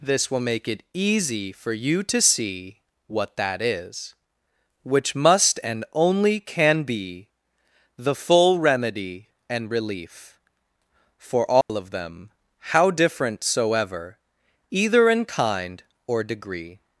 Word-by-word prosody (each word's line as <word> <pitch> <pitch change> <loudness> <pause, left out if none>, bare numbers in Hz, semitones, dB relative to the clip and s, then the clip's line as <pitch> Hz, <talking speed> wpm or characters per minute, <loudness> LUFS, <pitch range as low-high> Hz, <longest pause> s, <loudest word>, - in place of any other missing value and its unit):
This 140 -3 -1
will 130 - -1
make 120 -2 -4
it 110 -4 -6
easy 180 - -1
for 115 +4 -7
you 140 - -1
to 240 +4 -1
see 95 - +3 0.3
what - - -6
that - - -3
is, - - -5 0.7
which 140 +2 -1
must 165 +8 +5
and 115 -1 -6
only 195 +6 +2
can 155 -6 +2
be 100 -8 -8 0.7
the 140 +3 -2
full 175 +4 +5
remedy 110 - -1 0.2
and 120 -2 -5
relief 105 -7 -8 0.8
for 120 -2 -2
all 125 -4 +3
of 95 -2 -10
them, 85 +3 -11 0.4
how 165 +4 +6
different 160 - -1
soever, 95 -6 -1 0.5
either 220 +4 +4
in 230 +1 +3
kind 90 - -4 0.2
or 115 -2 -2
degree. 95 -5 -11
120 Hz, 125 wpm, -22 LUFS, 100-165 Hz, 0.8 s, how